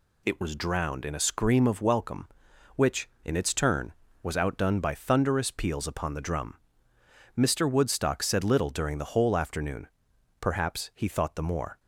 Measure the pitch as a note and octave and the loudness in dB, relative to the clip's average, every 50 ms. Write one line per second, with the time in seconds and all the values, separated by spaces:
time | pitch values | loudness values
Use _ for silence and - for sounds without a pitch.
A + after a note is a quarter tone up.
0 | _ _ _ _ _ G#2+ G2 - F2+ D#2+ D2+ C#2+ - E2+ F2 F2+ E2+ D2+ C#2 C2 | _ _ _ _ _ -4 -2 -2 -4 -4 -4 -4 -2 0 0 0 0 0 -2 -4
1 | C2+ D2 D2 D2 - - - - A2 A2 B2 B2+ B2+ A#2+ G#2+ - G#2 A2 A#2+ A2+ | -6 -6 -4 -2 -2 -2 0 2 2 4 6 6 6 4 2 2 2 2 2 2
2 | - - - G1+ F2+ - - _ _ _ - - - - - - C3+ C3 - - | -2 -6 -10 -10 -12 -16 -20 _ _ _ -20 -20 -20 -12 0 2 2 2 2 -2
3 | - _ _ _ - - D#2+ E2+ F#2 - - - D3 C3+ F#2 C#2 A#1+ - - _ | -10 _ _ _ -8 -2 -2 -2 0 -2 0 2 2 2 2 0 -2 -8 -12 _
4 | - _ _ _ - F2 D#2 F2 F2 F#2+ - - F#2+ F#2+ G2+ G2+ E2+ D#2 D2 - | -20 _ _ _ -6 -2 0 0 0 0 0 2 2 2 2 2 0 -2 -4 -4
5 | - - C3 C3+ C#3 C#3 C3+ C3+ B2 - - - - F#2 D#2 C#2+ C#2 D2 - - | 0 2 4 4 4 2 2 0 -2 -2 -4 -2 -2 -2 -2 -2 -6 -8 -6 -6
6 | - D2+ C#2+ D2 C#2 - E2 D2 B1 A1 - _ _ _ _ _ _ _ _ _ | -6 -6 -6 -6 -4 -4 -4 -4 -4 -6 -12 _ _ _ _ _ _ _ _ _
7 | _ _ _ - - - _ - B2 B2+ - - E3+ C#3+ B2+ C3+ C#3 A#2+ - - | _ _ _ -20 -20 -8 _ 2 2 2 2 0 0 2 4 2 2 2 0 0
8 | - D2+ D2 - - - - G2 F#2 G#2 B2+ C#3 E2+ C#2+ C#2 - D#2 D2+ D2+ D2 | 0 -2 0 -2 -2 0 0 0 2 4 2 2 2 0 -2 -2 -2 -2 -2 -4
9 | C#2+ - - A2+ A#2 A#2 G2+ E2+ D#2 - - D#2 D2 D2 C2+ A#1 - - _ _ | -6 -2 0 2 2 4 2 0 -2 -2 -4 -6 -4 -4 -6 -8 -12 -14 _ _
10 | _ _ _ _ _ _ _ _ - G2 F2 G2 E2 E2 _ - - - _ - | _ _ _ _ _ _ _ _ -4 -2 0 0 -2 -2 _ -6 -12 -12 _ -4
11 | A2+ G2+ - - E2 D2+ _ - D#2+ E2 F2 D#2 A1+ G1+ - _ _ | -4 -2 0 -2 -2 -2 _ -4 -4 -2 -2 -4 -4 -8 -12 _ _